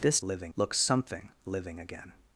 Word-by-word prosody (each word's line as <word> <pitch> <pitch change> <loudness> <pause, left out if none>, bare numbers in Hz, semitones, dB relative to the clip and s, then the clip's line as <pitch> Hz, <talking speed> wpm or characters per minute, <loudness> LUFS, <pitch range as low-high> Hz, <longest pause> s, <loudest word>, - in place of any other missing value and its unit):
This 150 +1 +6
living 95 -3 -6
looks 100 0 +1
something 130 -5 +2 0.2
living 95 -3 -6
again." 85 - -13
95 Hz, 155 wpm, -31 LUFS, 90-105 Hz, 0.2 s, This